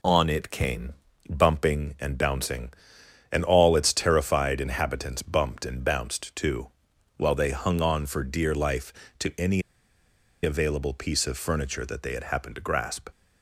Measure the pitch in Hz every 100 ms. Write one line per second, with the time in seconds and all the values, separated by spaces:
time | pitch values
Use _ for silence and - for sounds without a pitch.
0 | 92 87 80 76 - - 67 60 - -
1 | _ _ - 76 82 76 80 73 73 71
2 | 71 67 73 67 - 62 62 - - -
3 | - - _ 80 87 90 85 80 - -
4 | 90 78 73 76 69 69 67 65 71 67
5 | 73 64 - 78 69 55 65 64 64 71
6 | 60 - - - 80 62 - _ _ _
7 | _ - 76 71 73 69 95 87 80 78
8 | 71 76 67 85 78 73 73 67 - -
9 | - _ - - 90 95 - _ _ _
10 | _ _ _ _ 82 76 76 73 71 67
11 | - 76 - 64 - 78 67 - 60 -
12 | 62 60 - 65 - - - 71 57 -
13 | - _ _ _